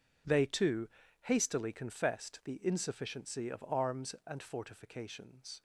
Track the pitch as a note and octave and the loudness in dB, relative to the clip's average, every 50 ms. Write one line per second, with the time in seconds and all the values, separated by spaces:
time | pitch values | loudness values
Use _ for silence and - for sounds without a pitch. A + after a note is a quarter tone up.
0 | _ _ _ _ _ D3 D3+ D3 C#3 C3+ - - G3+ D#3+ A#2 A2 A2+ - _ - | _ _ _ _ _ 4 6 6 6 4 4 4 4 4 4 2 -2 -4 _ -20
1 | - - _ _ - - B3+ A#3 - - - C3 A2+ A2+ A2 - C3 A#2 - - | -20 -20 _ _ 2 2 4 4 4 2 2 0 0 0 -4 -4 -6 -6 -2 2
2 | - C3 A2+ - - - - - _ - C3 - - F3+ F3+ F3 - D3+ - - | 2 2 2 0 -8 -12 -12 -10 _ -6 -6 0 0 2 2 2 0 -2 -4 -4
3 | C3 - - C#3 C#3 - - C3+ A#2 A#2+ C3 - - - D3 C3+ C3 B2+ B2+ C3 | -6 -6 -6 -8 -8 -6 -4 -4 -2 -4 -4 -6 -4 0 2 2 4 2 2 -2
4 | C3 - - - _ - D3+ C3+ - - - A#2+ A2 - G#2+ - - _ - B2+ | -4 -6 -8 -10 _ -8 -8 -8 -8 -6 -6 -6 -6 -6 -12 -16 -18 _ -10 -10
5 | A2+ G#2 - - - A#2 B2 B2+ _ - - - | -8 -8 -10 -14 -14 -16 -18 -16 _ -14 -12 -12